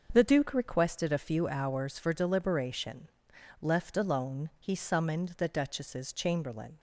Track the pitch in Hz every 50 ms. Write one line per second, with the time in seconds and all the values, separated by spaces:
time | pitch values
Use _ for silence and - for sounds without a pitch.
0 | _ - - 233 240 - 277 285 285 - - 254 240 - - 170 170 170 - -
1 | 175 151 147 139 - - 160 160 170 - 147 139 139 135 135 135 135 139 - -
2 | - 165 160 - 180 175 190 190 180 196 175 147 127 127 127 - - 117 117 -
3 | - - _ _ _ _ - - - - - - - 151 160 175 - - - 196
4 | 208 190 147 131 127 135 135 135 151 160 - _ - - 190 - - - 185 165
5 | 165 160 156 165 180 180 175 - 180 160 - 156 135 - - - 139 - - 127
6 | 131 - - - - 175 170 170 156 127 113 110 117 123 156 151